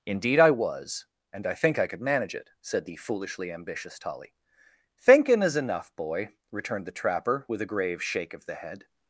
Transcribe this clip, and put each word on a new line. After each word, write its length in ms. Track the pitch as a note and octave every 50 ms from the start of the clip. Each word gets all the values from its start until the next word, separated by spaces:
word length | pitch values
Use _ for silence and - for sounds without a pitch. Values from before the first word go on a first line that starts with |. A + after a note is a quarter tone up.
| _
"Indeed 340 | - G2 G2 G2+ A#2+ C3 D3+
I 120 | E3 D#3+
was, 540 | C#3+ A2+ A2 E2 C#2 C#2 C#2 - - - - _ _ _ _ _
and 140 | - G2+ G2
I 80 | F2+ F2+
think 240 | - - D#3+ D3+
I 100 | A#2+ F#2+
could 140 | F2 G2 F2+
manage 340 | A#2 C#3 C#3+ C3 G#2+ E2+ -
it," 140 | C2 - _ _ _
said 240 | - - - G2 D#2
the 100 | - E2+
foolishly 560 | - - - A2+ G2 G2 F#2+ - - F#2 F2
ambitious 480 | E2+ E2+ E2+ D#2+ E2 - - - - -
Tolly. 360 | - E2+ C#2 B1+ - - _ _ _ _ _ _ - - _ _ _ _ _ _
"Thinkin' 440 | - - C4 D4+ C#4+ - B3 G#3+
is 140 | G3 F3 C#3
enough, 380 | D3+ C3+ A#2 F#2 E2+ - - _
boy," 340 | - D#2+ D#2 D#2+ F2+ G#2+ G#2+ _ _ _ _
returned 340 | - G#2 - - A#2 G2+ F2
the 60 | -
trapper, 540 | - - - G#2 F2+ E2+ - B2 B2+ C#3 C#3
with 140 | - A#2 G2
a 40 | G#2+
grave 380 | F#2 G#2 G2+ F#2 F2+ F2 D#2+
shake 320 | - - - F#2+ E2+ D#2+ -
of 120 | D#2+ -
the 80 | - D#2
head. 300 | - - D#2+ F#2 G#2 - _ _ _ _